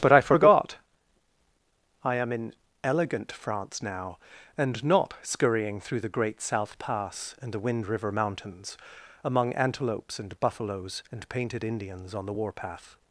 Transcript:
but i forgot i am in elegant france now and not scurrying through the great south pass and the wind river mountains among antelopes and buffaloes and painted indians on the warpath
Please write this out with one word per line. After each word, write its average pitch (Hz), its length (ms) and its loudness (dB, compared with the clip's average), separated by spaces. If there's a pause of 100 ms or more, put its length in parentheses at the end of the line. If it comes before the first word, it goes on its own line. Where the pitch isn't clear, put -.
but 135 100 6
i 143 80 12
forgot - 580 6 (1300)
i 127 120 2
am 123 160 0
in 117 220 -4 (300)
elegant 135 480 0
france - 520 -6
now 92 340 -6 (400)
and 127 260 0
not 165 380 4
scurrying 110 580 0
through 120 200 -6
the 107 100 -6
great 110 320 -2
south - 380 -2
pass 104 600 -6
and 120 140 -8
the 110 60 -4
wind 117 280 -2
river 107 240 -2
mountains 101 640 -4 (500)
among 127 280 2
antelopes 123 640 -2
and 95 220 -10
buffaloes 101 720 -4
and 110 160 -10
painted 120 380 -4
indians 98 500 -6
on 98 100 -4
the 107 80 -6
warpath 98 680 -8 (140)